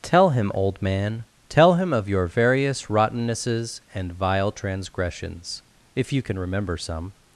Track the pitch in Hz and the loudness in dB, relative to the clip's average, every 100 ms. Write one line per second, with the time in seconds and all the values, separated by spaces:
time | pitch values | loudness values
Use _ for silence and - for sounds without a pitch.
0 | - 175 190 123 101 - 98 98 98 95 | 4 6 6 4 0 0 -2 0 -2 0
1 | 101 113 - _ _ - 170 175 185 123 | -2 -6 -12 _ _ 6 6 6 2 -2
2 | 101 98 87 117 117 131 139 135 - 107 | 0 0 0 2 2 4 0 -4 -2 2
3 | 110 120 117 113 123 117 117 - _ 98 | 2 0 -4 -2 -2 -4 -4 -12 _ -8
4 | 90 87 95 95 98 - 101 95 92 - | -8 -2 0 2 0 -2 -6 -6 -8 -4
5 | 87 - 85 85 - - _ _ _ - | -4 -4 -12 -12 -12 -14 _ _ _ -6
6 | 123 135 - 95 90 95 95 82 - 82 | -2 -2 -2 -4 -2 -4 -2 -6 -6 -8
7 | 90 - _ | -8 -14 _